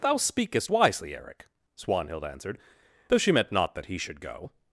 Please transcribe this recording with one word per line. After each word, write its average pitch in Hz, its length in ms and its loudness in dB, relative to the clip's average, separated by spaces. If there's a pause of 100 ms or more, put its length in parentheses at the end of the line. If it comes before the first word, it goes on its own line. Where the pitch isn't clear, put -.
"Thou 285 160 2
speakest - 540 0
wisely, 101 440 2
Eric," - 340 -14 (280)
Swanhild 80 480 -2
answered, 73 340 -8 (520)
though 247 80 4
she 208 160 4
meant 120 180 4
not 92 240 2
that - 120 -10
he 95 100 -6
should 76 240 -10
go. 71 320 -12 (200)